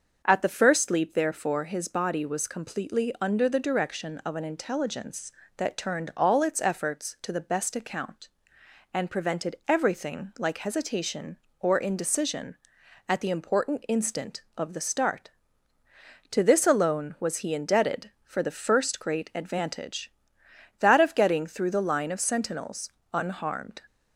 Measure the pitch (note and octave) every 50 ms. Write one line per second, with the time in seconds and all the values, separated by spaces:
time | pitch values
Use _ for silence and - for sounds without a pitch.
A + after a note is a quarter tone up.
0 | _ _ _ _ _ - F#3+ F#3+ - F#3 - - A3+ B3 D4+ - - - F3 E3
1 | D#3+ D#3+ _ E3 D#3 D#3 D#3 - - D3+ D3 D3 D3+ D#3+ G3+ F3+ E3+ - - F3
2 | F3+ F#3 E3+ D#3 D3+ C#3+ D3 D3+ - - - F3 D#3+ - - G3+ F#3+ - - A#3
3 | A#3 A#3+ - - F#3+ F#3+ G3+ G#3+ B3 B3+ B3+ C4+ C4 D4 C4+ A3 D#3 D3 - -
4 | - D#3+ D#3 - _ E3 D#3 D#3+ D#3+ D#3 D#3 D3+ - - B3 D4 D4 A3+ - -
5 | - D3+ - - - - _ - - _ _ - - - - - - F#3+ F3+ E3
6 | E3 D3+ - - D#3+ F3+ A3 C#4 D#4 D#4+ C#4+ - - F#3+ F3 - - D3+ D3 _
7 | - - - _ - - F3 F3 D#3 _ F3 F#3+ - - - D#3 - - - E3
8 | C#3 - - _ - - _ _ _ _ _ - - - - - _ _ - F#3
9 | F#3 F3+ - G3 E3 E3+ E3 E3+ - F3 - _ _ - D#4 E4 D#4+ G#3 F3 -
10 | - D3 D3+ D#3+ F#3+ G3 _ - F3+ E3 D#3+ - - G#3+ A3 D#4+ C#4+ - A#3 F#3
11 | E3 - - D#3 C#3+ D#3+ F3+ _ _ _ _ _ - F3+ F#3 - - G3 F#3+ F#3
12 | F3 - - D4 D4+ - - - - - - _ _ _ _ _ _ - - -
13 | _ - F#3 F#3 - F#3+ F3+ E3 - - G3 G3 - - D4 C4 - - A3+ A3+
14 | A3 - - D3+ C3+ - - - _ _ _ - E3 D#3 F3+ D#3+ - - - -
15 | C4 G#3+ - - _ - _ _ _ _ _ _ _ _ _ _ _ _ _ -
16 | - - - - _ _ - G#3+ F#3 F#3+ D4 E4 - F4 C#4+ G#3+ F3+ D#3+ D3+ D3+
17 | D3 D3 - _ - E3 D#3+ - - E3+ D#3 D3 D3 - F#3+ A3 A3 - - -
18 | - - _ _ _ _ - F#3+ F3 - - - - - G#3+ B3+ C4 - - -
19 | - D#3+ D#3 D#3+ D#3 - - F3 F#3+ F#3 E3+ F3+ F3 D#3+ - - - - - -
20 | - - _ _ _ _ _ _ _ - - - - _ _ _ - G3+ A#3 D4
21 | E4 D#4+ - - G#3 F#3 E3+ D3+ D#3+ F3 - - F#3 F3+ F#3 G3+ G3 F3 D3+ D3
22 | D3+ D#3 F3+ G3 - - A#3+ A#3 A3+ - F3+ C#3+ - - - - - - _ _
23 | _ _ - E3+ E3 F3+ F#3 - E3+ D#3 - C#2 - - - - - _ _ _
24 | _ _ _